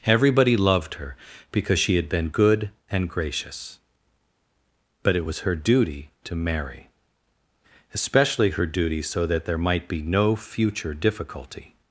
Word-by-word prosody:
Everybody 125 +1 +5
loved 95 -5 +2
her - - -12 0.4
because - - +1
she - - +3
had 85 -1 -1
been 85 -3 -1
good 105 +4 +3 0.2
and 95 -3 -1
gracious, 80 -3 -6 1.3
but 100 - +4
it 85 -2 -1
was 80 0 -6
her 90 - -1
duty 75 - +1
to - - -8
marry 80 -6 -4 1.1
especially 135 -7 +3
her 85 - -1
duty 80 -2 -2
so 85 +3 -2
that 80 -1 -1
there 85 - -2
might 90 +1 -1
be 80 -4 -5
no 100 +7 +2
future 110 -5 -3
difficulty. 110 +8 -5
90 Hz, 140 wpm, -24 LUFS, 80-110 Hz, 1.3 s, Everybody